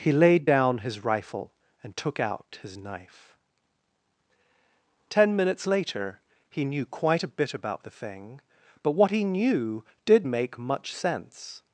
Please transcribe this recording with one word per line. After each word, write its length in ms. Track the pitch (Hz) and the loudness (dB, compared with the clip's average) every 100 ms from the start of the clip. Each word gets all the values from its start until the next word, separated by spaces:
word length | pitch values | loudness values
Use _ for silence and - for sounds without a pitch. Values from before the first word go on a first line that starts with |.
He 100 | 160 | 2
laid 360 | 143 170 175 | 6 6 6
down 360 | 147 135 131 123 | 4 4 4 0
his 240 | 117 104 | -4 -4
rifle 480 | 113 107 - 104 - _ _ _ | -2 -2 -2 -10 -10 _ _ _
and 140 | 110 - | -14 -8
took 220 | 151 - | -6 -4
out 400 | 110 101 - - | -4 -4 -12 -18
his 160 | 107 98 | -16 -14
knife. 560 | 101 92 92 - - _ _ _ _ _ _ _ _ _ _ _ _ _ _ _ _ _ _ | -12 -12 -14 -20 -20 _ _ _ _ _ _ _ _ _ _ _ _ _ _ _ _ _ _
Ten 260 | 214 208 | 4 4
minutes 300 | 202 185 185 | 4 0 0
later, 560 | 190 196 180 104 98 95 _ _ _ | -2 -2 -2 -6 -6 -8 _ _ _
he 140 | - | -4
knew 200 | 139 143 | -4 -4
quite 380 | 123 - 156 165 | -6 -2 0 0
a 40 | 160 | -2
bit 280 | - 147 | -4 -4
about 280 | 104 110 98 | -4 -6 -8
the 60 | 104 | -10
thing, 500 | - 110 95 101 135 _ _ _ _ | -14 -12 -12 -16 -20 _ _ _ _
but 80 | 147 | -4
what 180 | 156 196 | 2 2
he 160 | 214 | 2
knew 600 | 202 185 247 185 110 110 - _ | 0 0 0 0 -2 -6 -12 _
did 220 | - 220 | 4 4
make 340 | 151 120 123 - | 6 -2 -2 -6
much 340 | 123 139 - | -4 -4 -6
sense. 720 | - 180 127 - - - - _ | -4 -4 -4 -8 -18 -18 -18 _